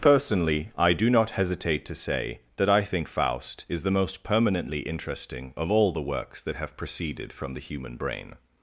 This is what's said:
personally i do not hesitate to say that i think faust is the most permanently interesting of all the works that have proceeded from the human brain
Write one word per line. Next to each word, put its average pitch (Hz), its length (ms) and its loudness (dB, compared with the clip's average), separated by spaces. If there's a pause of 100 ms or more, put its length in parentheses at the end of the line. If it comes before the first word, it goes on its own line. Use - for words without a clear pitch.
personally 90 720 4
i 87 180 4
do 107 180 4
not 113 200 4
hesitate 87 540 -2
to 85 80 -8
say 60 460 -2 (180)
that 98 100 4
i 101 140 6
think 90 260 -2
faust - 640 -4
is 82 160 -2
the 95 80 2
most 98 320 0
permanently 95 560 0
interesting 67 800 -6
of 82 160 -2
all 107 180 6
the 78 100 -2
works 69 440 -6
that 78 100 -4
have - 220 -8
proceeded 73 560 -6
from 67 200 -8
the 71 60 -8
human 65 380 -10
brain 53 380 -8 (280)